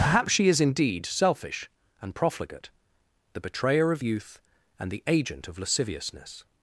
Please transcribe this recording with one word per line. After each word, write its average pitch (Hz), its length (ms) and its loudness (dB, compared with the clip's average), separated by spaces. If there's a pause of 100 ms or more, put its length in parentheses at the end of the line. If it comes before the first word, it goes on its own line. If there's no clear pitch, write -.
Perhaps 180 320 4
she 196 160 6
is 156 100 4
indeed 135 460 2
selfish - 640 -2 (320)
and 98 140 -10
profligate; - 560 -4 (640)
the - 60 -10
betrayer 147 520 0
of 147 120 -4
youth 113 400 -4 (380)
and 95 140 -6
the 104 160 -8
agent 151 400 -2
of 87 100 -12
lasciviousness. - 880 -6 (180)